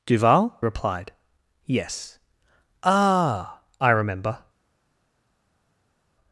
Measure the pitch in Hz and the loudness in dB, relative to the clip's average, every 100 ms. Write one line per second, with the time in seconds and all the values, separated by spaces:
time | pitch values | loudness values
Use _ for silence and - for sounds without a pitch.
0 | - 117 113 151 233 _ 117 - 107 90 | 0 2 4 4 2 _ -6 -4 -6 -6
1 | - _ _ _ _ _ - 123 82 - | -12 _ _ _ _ _ -6 -4 -4 -14
2 | - _ _ _ _ _ _ _ 180 196 | -16 _ _ _ _ _ _ _ 0 2
3 | 196 185 160 101 82 - _ _ 127 110 | 2 2 0 -2 -8 -18 _ _ 2 2
4 | 104 95 110 110 _ _ _ _ _ _ | 0 -4 -8 -8 _ _ _ _ _ _
5 | _ _ _ _ _ _ _ _ _ _ | _ _ _ _ _ _ _ _ _ _
6 | _ _ _ | _ _ _